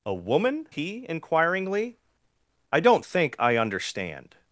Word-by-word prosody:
"A - - -3
woman?" 250 - 0
he, 200 +12 -7
inquiringly. 190 +8 0 0.8
"I - - +5
don't 240 -2 +5
think 160 -7 0
I 120 0 +3
understand." 95 - -4
165 Hz, 120 wpm, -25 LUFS, -, 0.8 s, I